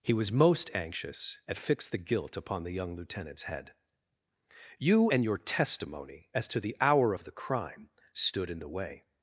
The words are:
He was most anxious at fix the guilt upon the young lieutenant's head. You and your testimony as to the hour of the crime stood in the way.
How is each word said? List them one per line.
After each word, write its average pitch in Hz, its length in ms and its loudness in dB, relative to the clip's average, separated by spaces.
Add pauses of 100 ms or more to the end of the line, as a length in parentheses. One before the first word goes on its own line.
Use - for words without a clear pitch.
He - 120 2
was 110 180 2
most 151 420 4
anxious 82 720 -6
at 82 100 -4
fix - 300 -2
the - 100 -4
guilt 90 380 -2
upon 95 280 -4
the 87 80 -6
young 90 240 -4
lieutenant's 85 480 -10
head. 71 300 -8 (1040)
You 220 320 6
and 127 160 4
your 107 140 2
testimony 71 960 -4
as 120 140 0
to 117 120 -2
the 104 200 -6
hour 131 340 6
of 90 120 -4
the - 80 -14
crime 110 580 -6 (220)
stood - 380 -2
in 82 100 -6
the 78 80 -10
way. 85 360 -8 (180)